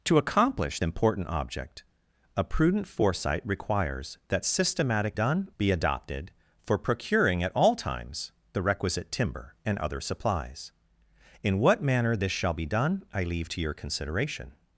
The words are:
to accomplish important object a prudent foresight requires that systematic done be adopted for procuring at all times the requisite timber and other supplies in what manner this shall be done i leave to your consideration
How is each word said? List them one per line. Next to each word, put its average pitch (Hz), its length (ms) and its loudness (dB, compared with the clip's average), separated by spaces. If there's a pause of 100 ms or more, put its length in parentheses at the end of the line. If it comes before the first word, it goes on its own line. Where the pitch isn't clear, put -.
to 165 120 6
accomplish 147 640 2
important 92 460 2
object 69 560 -6 (520)
a 98 80 2
prudent 180 440 2
foresight 90 580 0
requires 90 720 -2 (120)
that 92 160 0
systematic 113 720 0
done 156 460 0
be 101 120 4
adopted 76 600 -2 (340)
for 104 140 2
procuring 117 640 0
at 92 120 0
all 190 200 4
times 64 580 -8 (200)
the 101 100 -2
requisite 92 480 0
timber 73 440 -4 (120)
and 104 120 -2
other 69 220 -4
supplies 76 720 -4 (680)
in 98 160 2
what 196 240 4
manner 123 340 2
this 95 160 0
shall 85 220 -2
be 80 120 -4
done 135 460 0
i 95 120 0
leave 85 260 -2
to - 100 -6
your 78 140 -2
consideration 76 760 -6 (260)